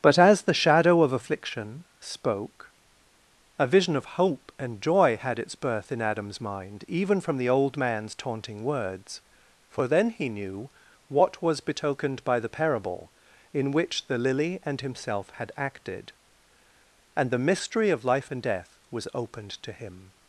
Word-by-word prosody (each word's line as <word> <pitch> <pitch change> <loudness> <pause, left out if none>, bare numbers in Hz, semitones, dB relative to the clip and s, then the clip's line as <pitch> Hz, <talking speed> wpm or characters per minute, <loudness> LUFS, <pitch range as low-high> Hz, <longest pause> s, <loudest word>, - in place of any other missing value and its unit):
But 145 +2 +8
as 185 +2 +9
the - - +3
shadow 170 +1 +7
of 140 -4 +2
Affliction 120 +1 -5 0.2
spoke - - -6 0.9
a - - +4
vision 185 -4 +5
of 135 - -5
hope 175 -7 +1
and 120 -7 -8
joy 165 - +5
had 120 0 -4
its 115 - -6
birth 115 -5 -4
in 130 -4 -4
Adam's 105 -1 -4
mind 100 -2 -9
even 195 +3 +1
from 165 -4 -2
the 125 -1 -1
old 135 +1 +3
man's 110 -5 -2
taunting 110 -3 -8
words, 115 -10 -5 0.5
for - - -2
then 190 - +4
he 220 -11 -5
knew 100 +3 -9 0.4
what 185 +6 +3
was 160 -4 +1
betokened 145 -3 -3
by 125 -1 +2
the 115 0 -6
parable 115 - -3 0.4
in 140 -1 0
which 160 +4 0
the 130 - -1
Lily 140 +9 0
and 140 -3 -4
himself 110 -7 -6
had - - -9
acted, 140 -1 -8 1.0
and 140 -4 +1
the 125 - +1
mystery 195 - +1
of - - -1
life 130 +2 +1
and 130 -3 -6
death 95 -8 -3 0.2
was - - -7
opened 115 -4 -8
to - - -11
him. 95 +1 -17
130 Hz, 165 wpm, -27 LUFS, 110-155 Hz, 1.0 s, as